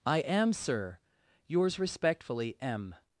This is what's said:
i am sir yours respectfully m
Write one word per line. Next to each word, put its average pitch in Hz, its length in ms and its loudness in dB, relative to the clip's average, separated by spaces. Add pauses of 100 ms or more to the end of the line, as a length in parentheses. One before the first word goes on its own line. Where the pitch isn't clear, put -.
i 151 140 4
am 202 320 2
sir 101 480 -4 (480)
yours 180 300 2
respectfully 160 800 -2
m 104 360 -4 (240)